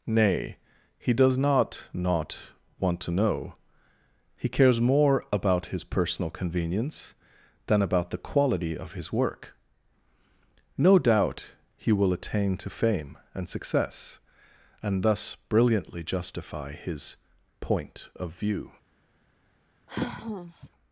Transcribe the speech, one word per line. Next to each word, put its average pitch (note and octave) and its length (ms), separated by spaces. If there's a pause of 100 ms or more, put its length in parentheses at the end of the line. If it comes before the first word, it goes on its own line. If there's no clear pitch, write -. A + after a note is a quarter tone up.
Nay, F#2+ 520 (400)
he - 160
does C3 240
not C3+ 560
not F2+ 600 (260)
want F2+ 220
to - 100
know, E2+ 420 (800)
he - 140
cares B2+ 320
more C3+ 500
about F#2 360
his - 160
personal F2 480
convenience F2+ 840 (520)
than G#2 160
about F2+ 280
the - 140
quality F2+ 540
of E2 160
his - 180
work. - 460 (1200)
No F#3 200
doubt G#2+ 580 (200)
he - 160
will F#2+ 220
attain G2 440
to - 120
fame E2+ 480 (160)
and F#2 160
success, - 720 (600)
and F#2+ 200
thus G#2+ 340
brilliantly G#2+ 680
justify D#2+ 680
his - 460 (420)
"point - 560
of E2+ 180
view." F#2+ 380 (2250)